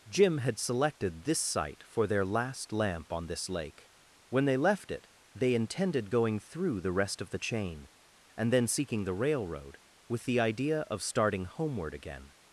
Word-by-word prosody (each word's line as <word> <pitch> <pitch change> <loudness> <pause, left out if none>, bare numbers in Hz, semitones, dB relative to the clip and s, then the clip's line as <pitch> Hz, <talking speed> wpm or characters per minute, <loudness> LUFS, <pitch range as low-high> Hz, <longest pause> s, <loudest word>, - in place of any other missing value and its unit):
Jim 180 - +6
had 125 -4 -1
selected 120 - 0
this - - +2
site - - 0
for - - 0
their 100 -2 +2
last 120 +5 -2
lamp 90 -7 -1
on 85 0 -4
this 85 +2 -4
lake. 85 -6 -7 0.4
When 135 +3 +3
they 135 -2 +4
left 190 +8 +3
it, - - -8 0.3
they 125 -1 +3
intended 120 - 0
going 115 -1 +2
through 165 - -3
the 95 0 -1
rest 100 +1 0
of - - -8
the - - -4
chain, 85 - -4 0.5
and 115 +2 +1
then 125 -2 +6
seeking 115 -3 +1
the 95 -1 -2
railroad, 90 - -2 0.3
with 120 -1 -4
the 125 -2 +2
idea 130 +8 +2
of - - -5
starting 105 -5 +2
homeward 105 - -4
again. 70 -1 -12
110 Hz, 175 wpm, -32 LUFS, 95-130 Hz, 0.5 s, Jim